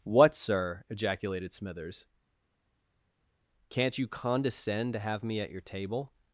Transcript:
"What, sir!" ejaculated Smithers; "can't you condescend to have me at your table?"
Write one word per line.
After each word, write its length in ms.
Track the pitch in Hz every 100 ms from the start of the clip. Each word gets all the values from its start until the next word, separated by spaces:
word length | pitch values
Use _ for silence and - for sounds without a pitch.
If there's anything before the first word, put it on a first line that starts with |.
"What, 300 | - 113 151
sir!" 500 | - - 98 90 87 -
ejaculated 640 | 107 107 95 101 92 90
Smithers; 520 | - 101 87 80 - - _ _ _ _ _ _ _ _ _ _ _ _ _ _ _ _
"can't 280 | 123 127 131
you 100 | 127
condescend 880 | - 123 127 135 - - 104 120
to 60 | 113
have 240 | 107 107
me 160 | 113 110
at 120 | 101
your 100 | 92
table?" 500 | - 98 98 120 143 _ _